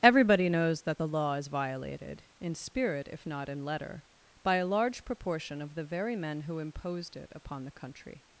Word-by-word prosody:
Everybody 220 -7 +10
knows 165 -2 +3
that 160 0 -1
the 160 -1 0
law 150 -2 +1
is 140 0 -3
violated, 130 - -5
in 170 -2 -4
spirit 170 - -1
if 155 -2 -12
not 140 -3 -5
in 140 0 -6
letter, 150 0 -5 0.4
by 190 -1 +5
a 180 0 +2
large 230 +6 +2
proportion 160 - -4
of 145 +1 -10
the 165 -2 -5
very 190 +9 -2
men 155 -6 -4
who 160 +1 -5
imposed 170 +3 -7
it - - -14
upon 145 -4 -10
the 140 - -10
country. 130 -1 -15
160 Hz, 195 wpm, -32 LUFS, 145-180 Hz, 0.4 s, Everybody